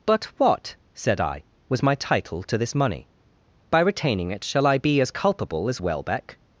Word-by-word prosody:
"But 220 0 +3
what," - - +2 0.2
said - - 0
I, - - -3 0.3
"was 130 0 -1
my 140 0 +5
title 85 -9 -2
to 115 - -1
this 115 +5 -3
money? 140 -2 0 0.6
By 165 - +5
retaining 145 - +1
it, 100 - -8
shall 140 0 +2
I 135 -1 +5
be 145 +1 +3
as 130 0 +1
culpable 195 - -1
as 125 -8 -3
Welbeck? 90 -1 -4
140 Hz, 180 wpm, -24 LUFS, 115-150 Hz, 0.6 s, my